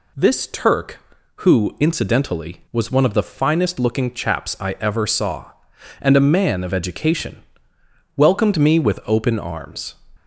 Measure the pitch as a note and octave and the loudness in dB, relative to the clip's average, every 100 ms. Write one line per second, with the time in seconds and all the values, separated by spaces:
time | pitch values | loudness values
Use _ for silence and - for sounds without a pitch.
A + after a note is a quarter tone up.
0 | _ C#3 F#3+ C4 - - A3+ E2+ - - | _ 0 0 0 -10 -2 0 0 -4 -18
1 | _ _ _ - F#3 B2+ G#2 - D3+ - | _ _ _ 0 4 4 2 0 -2 0
2 | G2+ A#2+ C#3 D#2+ D#2+ E2 _ A#2 G#2+ C3 | 0 0 -2 -6 -8 -14 _ -4 0 0
3 | C3 G2+ - - C3+ D#3+ F3+ - B2 B2+ | 2 0 -2 -4 -2 0 -2 0 -2 0
4 | B2+ - A#2 F#2 - - G2 - G#2+ G#2+ | -4 -4 -4 -4 -6 -8 -8 -4 -4 -2
5 | G#2+ - G#2 D#2 - _ _ _ - - | -4 -2 -4 -6 -12 _ _ _ -20 -4
6 | C#3 C#3 C#3 F3+ F#3 F#2 F2+ F#2 F2 - | 4 4 4 2 0 -2 -2 -2 -4 -2
7 | D#3 D#3+ - F#2 _ _ _ _ _ _ | -2 -2 -6 -14 _ _ _ _ _ _
8 | _ - D3+ F#3+ G#3+ F3 D3 E3 C3 F#2 | _ 4 4 4 0 4 4 4 2 -2
9 | - A2 A#2+ A2 E2+ E2 - - - - | 0 0 0 -2 -6 -10 -12 -14 -16 -18
10 | - - | -20 -20